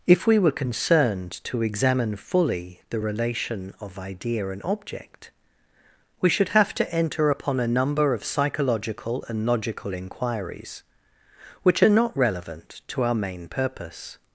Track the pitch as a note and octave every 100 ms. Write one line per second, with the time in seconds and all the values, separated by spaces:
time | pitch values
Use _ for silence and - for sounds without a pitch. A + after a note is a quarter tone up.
0 | - F3 - A3 F3+ - B2+ A2+ - E3
1 | B2+ G2 F2+ - - A#2+ A2+ G#2 C3 C3
2 | A2+ G#2 - F3+ D#3 F2+ F2+ F2+ _ A2+
3 | G#2+ G#2+ A#2 A#2 - G#2+ F#2+ - G2 F#2+
4 | F#2+ F#2 A#2+ A#2 G2 F#2+ - G#3+ - -
5 | - - - _ _ _ _ _ _ _
6 | _ _ F#3 - F#3+ G#3+ G3+ - A3 E3
7 | E3 - D3+ C#3+ - C3 A#2 B2 C3 D3
8 | D3 A#2 - - C#3+ - C3+ A2+ A2 G#2
9 | A#2 B2 - A2+ A2+ A#2+ G#2+ - G#2 F#2
10 | F#2 - B2 A2+ F2 E2+ - - _ _
11 | _ _ _ _ - - F3+ F3 A3 G#3
12 | A#3 - A#2+ F2+ F2 D#2+ - - - -
13 | A#2+ A#2 G2 F2+ E2+ - C3 - E2 -
14 | - - _